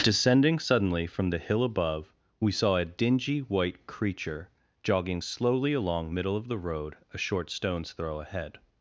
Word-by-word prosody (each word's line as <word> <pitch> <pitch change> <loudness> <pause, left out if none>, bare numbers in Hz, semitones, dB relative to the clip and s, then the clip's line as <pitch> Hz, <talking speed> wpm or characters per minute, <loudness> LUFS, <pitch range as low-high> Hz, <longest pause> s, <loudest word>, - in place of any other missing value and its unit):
Descending 130 +8 +6
suddenly 100 - +2
from 90 +2 -2
the 85 - 0
hill 105 +8 0
above, 80 -10 -1 0.3
we 110 -2 +3
saw 95 0 +3
a 90 - +1
dingy 125 - +1
white 95 -10 -1
creature 90 -5 -5 0.3
jogging 90 -1 0
slowly 130 - +1
along 85 - -1
middle 95 +3 -1
of 110 +4 -8
the 120 - -2
road 80 -5 -6 0.2
a - - -7
short - - -2
stone's 85 -4 -3
throw 80 -2 -5
ahead. 75 - -8
95 Hz, 165 wpm, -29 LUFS, 85-120 Hz, 0.3 s, Descending